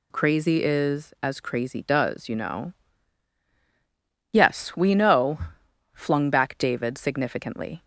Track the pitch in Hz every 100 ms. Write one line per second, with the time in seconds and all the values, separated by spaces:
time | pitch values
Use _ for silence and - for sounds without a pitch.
0 | _ - 151 156 156 165 151 147 143 143
1 | - _ 135 139 - 120 127 117 - 143
2 | 98 - - 110 104 87 165 - _ _
3 | _ _ _ _ _ _ _ _ _ _
4 | _ _ _ 220 175 - - - 190 196
5 | 214 139 135 156 - - _ _ _ -
6 | - 147 143 135 131 - 131 120 117 135
7 | - 139 123 - 120 - - 165